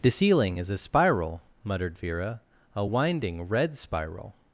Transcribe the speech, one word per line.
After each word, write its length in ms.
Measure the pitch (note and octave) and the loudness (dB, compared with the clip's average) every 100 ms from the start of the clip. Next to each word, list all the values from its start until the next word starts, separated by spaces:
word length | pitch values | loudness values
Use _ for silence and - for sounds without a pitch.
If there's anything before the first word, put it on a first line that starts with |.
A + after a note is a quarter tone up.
"The 80 | C3 | 4
ceiling 520 | - G3+ F3+ G2+ F2+ | 4 4 6 4 0
is 120 | F2+ | -4
a 80 | G2 | -4
spiral," 640 | - C#3+ F#3 A2 D#2+ E2+ _ _ | 0 4 4 2 -2 -6 _ _
muttered 340 | G#2+ F#2+ F2+ E2+ | -6 -2 -2 -4
Vera, 440 | F2 E2+ G2 A2+ _ _ _ | -6 -4 -4 -8 _ _ _
"a 100 | G#2 | -6
winding 640 | G2+ A#2 D#3 E3+ G#2+ E2 F2 | -2 0 0 -2 -4 -6 -2
red 300 | A2+ D#3+ C#3+ | 0 0 -4
spiral." 580 | - E2+ D#2 F2 G#2 - _ | -6 -4 -4 -10 -16 -20 _